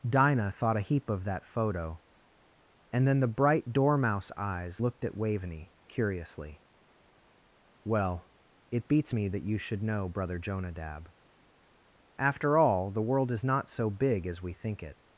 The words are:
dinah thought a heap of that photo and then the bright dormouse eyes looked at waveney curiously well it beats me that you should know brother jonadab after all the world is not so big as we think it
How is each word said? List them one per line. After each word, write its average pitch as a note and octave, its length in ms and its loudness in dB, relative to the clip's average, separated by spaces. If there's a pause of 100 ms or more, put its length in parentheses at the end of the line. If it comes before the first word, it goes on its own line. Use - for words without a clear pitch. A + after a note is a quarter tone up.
dinah B2+ 440 4
thought A2+ 260 0
a G2+ 100 -2
heap C#3+ 260 0
of F#2+ 140 -2
that F#2+ 220 -4
photo F2 560 -2 (880)
and B2+ 140 4
then C3+ 120 4
the C3 100 4
bright C#3 440 2
dormouse C3+ 640 2
eyes F2+ 440 -6
looked A#2+ 260 -2
at G#2 120 -4
waveney F#2 580 -4 (140)
curiously E2 720 -4 (1200)
well F#2+ 460 0 (420)
it A#2+ 200 -4
beats D3 240 2
me G#2+ 160 0
that F#2+ 160 -4
you G#2 160 0
should G#2 240 -4
know G#2 260 -2
brother F2+ 300 -4
jonadab E2 720 -8 (1040)
after C#3+ 400 2
all G2+ 320 4
the G#2+ 140 -2
world C3 260 2
is A#2 140 0
not C3 260 0
so A2 220 0
big G2+ 340 0
as F2 160 -6
we F2+ 100 -6
think G#2+ 300 -6
it D2+ 180 -14 (180)